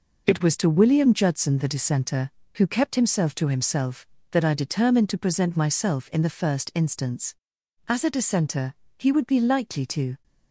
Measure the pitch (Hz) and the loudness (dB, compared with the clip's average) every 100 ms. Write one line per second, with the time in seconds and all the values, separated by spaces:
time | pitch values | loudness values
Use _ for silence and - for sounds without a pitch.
0 | _ _ - 190 175 - 170 156 226 285 | _ _ 0 2 0 2 2 4 4 6
1 | 277 208 190 160 151 139 139 143 - 143 | 4 4 2 0 0 0 -2 -2 0 0
2 | 131 135 131 - - - 190 220 285 - | -2 -4 -4 -10 -20 -2 0 2 -2 0
3 | 240 - 160 - 151 131 - 151 131 131 | 0 2 -2 0 -2 0 -2 -2 -4 -6
4 | - - _ 180 160 143 139 196 240 247 | -18 -20 _ 0 2 0 -2 0 2 4
5 | 208 190 190 170 175 170 151 - 208 135 | 2 0 -2 0 0 0 0 0 -2 -2
6 | - 156 165 - 165 139 - 170 160 - | -2 -2 -2 -2 -2 -2 -4 -2 -2 -2
7 | 127 120 - - _ _ _ _ - 247 | -6 -6 -8 -10 _ _ _ _ -6 -2
8 | 320 277 - 185 151 139 131 - - _ | -2 -2 -2 0 0 -2 -6 -10 -20 _
9 | 269 285 247 262 233 269 226 - 131 151 | 0 0 0 0 2 0 -2 -6 -4 -4
10 | 131 131 _ _ _ | -4 -6 _ _ _